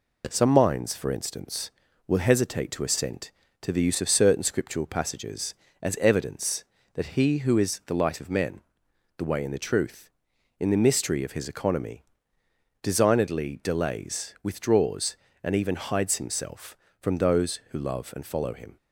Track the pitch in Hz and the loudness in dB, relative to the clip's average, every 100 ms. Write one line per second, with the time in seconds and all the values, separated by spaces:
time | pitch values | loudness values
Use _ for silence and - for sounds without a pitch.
0 | _ _ - - 123 139 110 65 60 - | _ _ -8 2 6 6 6 2 -6 -6
1 | 67 64 - - - - - _ _ _ | -4 -4 -6 -10 -10 -10 -10 _ _ _
2 | - 92 95 127 123 - 65 - 69 - | 0 2 4 4 2 -2 -6 -6 -4 -2
3 | 65 57 - _ _ _ - 90 87 - | -4 -8 -16 _ _ _ -4 2 2 0
4 | 90 - 101 82 - - - 80 76 85 | 0 6 6 6 0 -4 -4 -6 -4 -4
5 | 80 - 53 52 - - _ _ 95 - | -4 -6 -10 -8 -10 -12 _ _ -6 4
6 | 110 101 57 - - - _ _ _ - | 6 6 0 -6 -6 -6 _ _ _ -8
7 | 85 - 139 147 131 117 98 - - 87 | -4 0 0 2 2 2 2 -2 -4 0
8 | 82 78 78 92 78 - _ _ _ _ | 0 0 -4 -2 -2 -6 _ _ _ _
9 | _ - 82 73 71 69 - 113 76 - | _ -8 -4 -2 -2 -6 -2 0 0 -8
10 | - _ _ _ _ _ 95 101 117 131 | -20 _ _ _ _ _ 0 4 4 4
11 | - 76 67 78 69 - 98 82 55 58 | -2 -4 -4 -8 -10 -4 -2 -2 -4 -14
12 | _ _ _ _ _ _ _ _ 101 95 | _ _ _ _ _ _ _ _ -4 4
13 | 107 117 95 82 71 69 90 85 80 58 | 4 4 2 -2 -4 -6 -4 -2 -2 -4
14 | 50 - - - 101 - - 110 71 50 | -8 -10 -10 -8 -8 -6 4 4 4 -2
15 | - - _ _ - 101 98 92 - 98 | -8 -8 _ _ -2 0 0 -4 -2 -2
16 | 98 - 58 - - - - - _ _ | 0 -4 -4 -6 -8 -14 -18 -20 _ _
17 | 104 90 90 87 87 - _ 76 69 64 | -2 2 4 4 2 -4 _ -8 -6 -6
18 | - 69 69 80 67 57 58 - _ | -8 -12 -6 -6 -6 -8 -16 -20 _